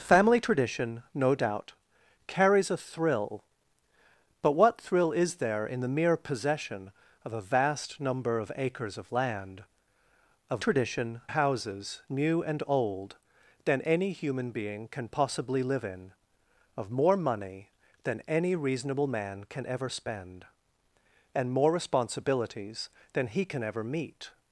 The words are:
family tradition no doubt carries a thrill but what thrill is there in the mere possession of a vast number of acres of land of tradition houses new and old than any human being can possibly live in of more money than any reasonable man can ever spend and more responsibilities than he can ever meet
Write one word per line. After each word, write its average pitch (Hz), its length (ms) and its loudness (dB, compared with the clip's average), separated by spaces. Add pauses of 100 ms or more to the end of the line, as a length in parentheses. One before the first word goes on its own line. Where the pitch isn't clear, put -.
family 220 400 8
tradition 117 640 0 (100)
no 135 220 4
doubt 107 360 -2 (560)
carries 190 420 4
a 190 60 0
thrill 123 680 -2 (960)
but 151 120 4
what 208 280 6
thrill 175 320 2
is 175 220 2
there 107 300 0
in 123 180 -4
the 127 120 -2
mere 165 220 4
possession 123 760 -4 (340)
of 120 80 -8
a 113 100 -6
vast 131 580 0
number 127 400 0
of 104 160 -6
acres 123 420 -4
of 98 140 -12
land 101 500 -4 (880)
of 127 140 -2
tradition 120 680 0
houses 117 840 -2
new 156 340 0
and 151 240 -4
old 101 500 0 (500)
than 135 160 2
any 175 300 0
human 131 380 -4
being 110 380 -6
can 120 200 -8
possibly 131 540 0
live 127 220 -2
in 92 280 -10 (680)
of 101 120 -8
more 156 280 4
money 101 500 -4 (360)
than 113 220 -2
any 175 300 2
reasonable 139 520 -2
man 101 420 -6
can 131 160 -8
ever 127 240 -4
spend 92 560 -10 (880)
and 127 180 -2
more 139 200 6
responsibilities 120 1160 -2 (240)
than 127 140 0
he 117 180 -2
can 139 200 -4
ever 110 200 -4
meet 139 460 -6 (220)